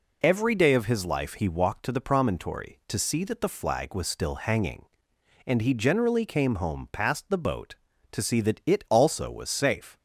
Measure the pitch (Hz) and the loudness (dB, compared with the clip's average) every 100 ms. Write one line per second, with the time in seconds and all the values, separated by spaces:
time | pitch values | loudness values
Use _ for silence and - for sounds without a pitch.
0 | _ _ 156 190 226 208 160 131 104 117 | _ _ 2 2 0 6 6 6 2 -2
1 | 90 71 73 - 101 82 90 - - 123 | 0 -4 -4 -2 -2 2 0 0 -6 -6
2 | - 139 127 90 - - - - - 104 | 0 2 2 0 -6 -8 -12 -18 -6 -4
3 | - 156 190 226 202 - 78 65 67 95 | -2 -4 -4 -4 -6 -4 -4 -4 -4 -6
4 | 85 - 80 69 - 110 87 58 - _ | -6 -4 -4 -4 -2 0 -2 -6 -20 _
5 | _ _ _ _ - 123 113 123 120 202 | _ _ _ _ -2 0 0 2 2 2
6 | 240 233 220 151 135 101 87 71 62 - | 2 0 -2 0 0 0 -2 -4 -10 -4
7 | 110 151 _ 190 131 62 52 - _ _ | -2 -2 _ -4 -2 -6 -10 -20 _ _
8 | _ - - 117 107 104 - 202 - 113 | _ -6 0 2 0 0 0 0 4 4
9 | 151 - 120 113 110 - 139 110 - _ | 4 2 -8 -8 -6 -2 0 -2 -8 _